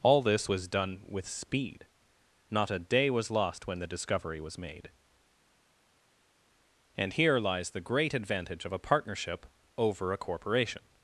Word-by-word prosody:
All 140 0 +9
this 105 -1 +3
was 95 -2 -1
done 95 +1 -1
with 95 -2 -6
speed; 130 +6 -4 0.6
not 105 -1 +1
a 95 - 0
day 125 +11 +4
was 115 -2 0
lost 110 -1 0
when 90 -2 -4
the 90 - -5
discovery 85 -2 -3
was 80 +2 -10
made. 90 -5 -12 2.1
And 95 -1 0
here 155 - +6
lies 90 -4 -1
the 95 - -7
great 140 - +2
advantage 100 -8 -3
of - - -7
a - - -2
partnership - - 0 0.3
over 100 -4 +1
a 100 - -3
corporation. - - 0
100 Hz, 150 wpm, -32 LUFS, 90-115 Hz, 2.1 s, All